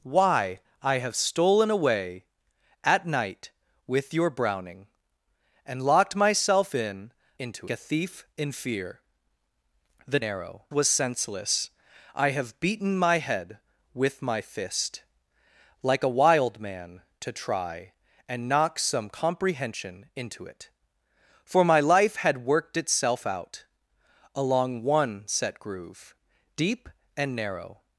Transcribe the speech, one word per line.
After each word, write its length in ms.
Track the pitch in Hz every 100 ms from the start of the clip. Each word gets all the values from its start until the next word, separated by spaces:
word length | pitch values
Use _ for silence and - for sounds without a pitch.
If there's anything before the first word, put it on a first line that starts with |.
"Why, 580 | 131 160 190 143 98 95 _ _
I 160 | 135 135
have 180 | 123
stolen 540 | - - - 180 202 220
away, 560 | 208 143 107 92 92 _ _ _ _ _ _
at 220 | 147 185
night, 460 | 175 143 104 92 - _ _ _
with 300 | - 131 -
your 160 | 160 170
Browning, 560 | 127 113 98 90 90 101 _ _ _ _ _ _ _
and 200 | - 127
locked 320 | 135 160 196
myself 580 | 202 208 202 - 196 190
in 400 | 127 107 98 110 _ _ _
into 300 | 123 - 92
a 60 | 117
thief 500 | - 156 180 - _ -
in 160 | 147
fear. 480 | - 127 107 92 - _ _ _ _ _ _ _ _ _ _ -
The 140 | 139
narrow 460 | 110 98 87 - _
was 160 | 143 143
senseless, 840 | - 131 123 - 98 - - - _ _ - - -
I 160 | 143
have 280 | 139 120 -
beaten 380 | 180 220 196 190
my 220 | 175 170
head 400 | 139 104 87 104 _ _ _
with 280 | 123 135 -
my 200 | 131 110
fist 640 | - - 92 - - - _ _ _ _ _ _ _ _
like 220 | 131 131
a 120 | 139 123
wild 440 | 151 165 123 107
man, 400 | 104 92 87 90 _ _
to 100 | -
try 600 | 113 - 101 87 85 95 _ _ _ -
and 220 | 123 120
knock 280 | 143 156 -
some 300 | - 131 107
comprehension 1000 | - 160 175 190 143 123 - 95 90 -
into 300 | - 120 -
it. 260 | 90 - - _ _ _ _ _ _ _ _
For 180 | 185
my 160 | 175 160
life 360 | 147 185 208 -
had 280 | 175 127
worked 320 | 120 156 - 165
itself 500 | - - 127 123 107
out 380 | 92 - - _ _ _ _ _ _ _ -
along 460 | 135 131 127 120
one 440 | 120 151 135 101 104
set 320 | - 110 -
groove, 560 | 107 95 87 95 - _ _ _ _ -
deep 320 | 175 254 - _ _ -
and 180 | 139
narrow. 460 | 120 104 90 90 104 _